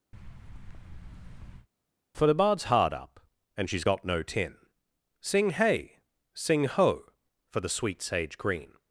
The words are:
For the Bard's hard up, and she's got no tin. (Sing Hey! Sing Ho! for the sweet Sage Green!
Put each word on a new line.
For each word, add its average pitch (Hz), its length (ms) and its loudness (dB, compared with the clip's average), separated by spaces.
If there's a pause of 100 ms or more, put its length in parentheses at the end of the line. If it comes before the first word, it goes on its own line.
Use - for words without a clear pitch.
(2250)
For 151 80 4
the 151 80 6
Bard's 190 300 4
hard 87 300 4
up, 65 260 -14 (380)
and 98 100 -2
she's 87 160 -2
got 98 240 2
no 87 160 0
tin. 82 360 -4 (640)
(Sing 202 300 2
Hey! 180 480 0 (340)
Sing 147 320 2
Ho! 127 400 2 (420)
for 104 140 -4
the 90 80 -6
sweet - 320 -4
Sage 82 360 -4
Green! 90 360 -4 (160)